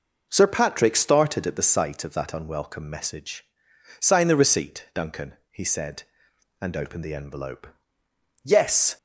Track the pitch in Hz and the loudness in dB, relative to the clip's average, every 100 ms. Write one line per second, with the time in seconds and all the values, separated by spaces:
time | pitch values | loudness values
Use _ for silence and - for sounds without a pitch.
0 | _ _ _ - 196 - 233 - 113 - | _ _ _ 4 4 4 0 4 2 2
1 | - 147 156 - 87 - - - 78 71 | 4 4 4 0 -4 -2 0 2 -2 -6
2 | 80 85 73 80 80 76 73 - 76 78 | -6 -6 -6 -8 -6 -8 -8 -12 -10 -8
3 | - 82 - - _ _ _ _ _ - | -8 -10 -14 -16 _ _ _ _ _ -2
4 | - 185 170 151 139 - 69 - - - | 2 4 4 6 6 4 -2 -14 -10 -6
5 | 82 - 71 - _ - 90 - 73 - | -6 -8 -12 -14 _ -8 -4 -4 -6 -10
6 | - _ _ _ _ _ 92 80 71 85 | -20 _ _ _ _ _ -6 -6 -8 -8
7 | 80 73 71 71 67 62 - _ _ _ | -8 -8 -10 -10 -10 -12 -18 _ _ _
8 | _ _ _ - 135 202 151 - - - | _ _ _ -20 2 2 4 2 0 0